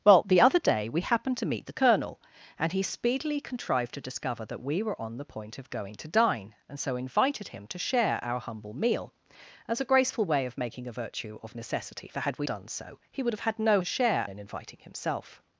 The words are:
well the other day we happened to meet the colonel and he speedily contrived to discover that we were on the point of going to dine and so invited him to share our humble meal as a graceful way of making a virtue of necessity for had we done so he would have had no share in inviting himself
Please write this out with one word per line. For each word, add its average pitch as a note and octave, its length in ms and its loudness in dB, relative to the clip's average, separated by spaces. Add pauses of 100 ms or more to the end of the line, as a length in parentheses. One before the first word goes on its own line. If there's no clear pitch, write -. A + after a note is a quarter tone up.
well G3 240 10
the F#3 140 8
other C4 180 8
day A2 300 2
we D3+ 120 0
happened A#3+ 360 0
to - 80 -2
meet C3 220 -2
the - 60 -12
colonel G#3+ 460 2 (380)
and D#3+ 140 0
he F#3 100 0
speedily C4 580 -2
contrived C#3 540 -2
to C#3 80 -8
discover C3 440 -6
that B2 180 -8
we D3+ 180 -2
were A3 180 -4
on A2+ 180 -6
the C#3+ 80 -8
point A2 340 -12
of C3 100 -16
going G#2+ 260 -6
to - 120 -12
dine D#3 480 0 (120)
and C#3 120 -10
so B2+ 160 -2
invited G3+ 540 0
him G#2 180 -12
to - 100 -10
share F3 460 0
our B2 160 -2
humble A2 340 -8
meal C#3 400 0 (540)
as A#3 120 -2
a C4+ 60 -2
graceful C4 400 2
way C#3+ 220 2
of A#2+ 100 -8
making B2 300 -6
a A#2+ 40 -6
virtue A2 520 -8
of A2 100 -12
necessity - 560 -8
for C3+ 120 -6
had C#3 180 -2
we D3 80 -2
done G2+ 220 -4
so - 320 -12 (140)
he C4+ 100 -6
would A#3 100 0
have G#3+ 140 -6
had A3 140 -2
no G#3+ 220 4
share F3+ 440 0
in G2 120 -10
inviting - 400 -10
himself - 600 -8 (180)